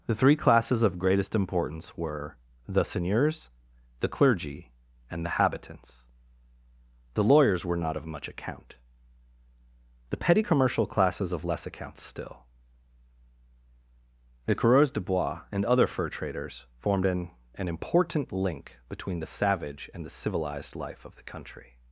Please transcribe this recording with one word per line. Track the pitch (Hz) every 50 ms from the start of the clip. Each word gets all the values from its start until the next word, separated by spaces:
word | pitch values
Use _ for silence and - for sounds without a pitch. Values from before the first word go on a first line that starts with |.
| _
The | - 110
three | - 131 135 151
classes | 156 - 139 117 117 - - 123 110
of | 117 101 90 87
greatest | 90 92 95 98 95 - -
importance | 104 98 - 92 87 78 64 78 80 - - -
were | - 85 78 76 73 73 73 - _ _ _ _ _ _
the | - 95 95 87
seigneurs, | - - 95 85 90 101 113 143 156 156 - - - _ _ _ _ _ - _ _ _ _
the | -
clergy, | - - - 143 135 117 85 80 71 71 80 - - _ _ _ _ _ _ _ _
and | 85 85 82
the | 82 - -
habitants. | 101 92 - - - - - - - - - - _ _ _ _ _ _ _ _ _ _ _ _ _ _ _ _ _ _ _ _ _ _ _
The | 110 101
lawyers | 110 139 151 143 110 92 87 -
were | 87 87
not | 85 82 80 80
of | 76 71
much | 80 78 73 -
account; | - - - - - 76 - - _ - _ _ _ _ _ _ _ - _ _ _ _ _ _ _ _ _ _ _ _ _ _ _ _ _ _ _
the | 135
petty | - - - 170 208
commercial | 214 - 156 139 131 120 - - 107
classes | - - 107 95 92 - - 104 85 87
of | 80 80
less | 85 82 - -
account | 87 - - 80 69 -
still. | - - - - - - - - - _ _ _ _ _ _ _ _ _ _ _ _ _ _ _ _ - _ _ _ _ _ _ _ _ _ _ _ _ _ _ _ _ _ _ _ _ _ _ _ _
The | - 104
coureurs | - - 117 123 139 151 135
de | - 110
bois | 92 - 92 92 78 71 80 - - _
and | - 98 101
other | 110 123 127 113
fur | - - - 85
traders | 76 - - - 73 69 73 71 76 - - - _ _
formed | _ - 104 98 95 92
an | 95 90 90 87 87 - _ _ _ _
an | - 95
important | 87 85 - - - - 175 175 170 - 156 - -
link | 92 95 95 95 78 67 - - - - _ _
between | 101 - - - 90 85
the | 80 - -
savage | - 107 98 98 85 85 73 71 69 - - -
and | 85 80
the | 76 -
civilized | - - 113 92 85 78 73 73 71 69 - -
life | 80 73 69 71 - -
of | - -
the | - - -
country. | - 82 - - - - 50 - _ _ _ _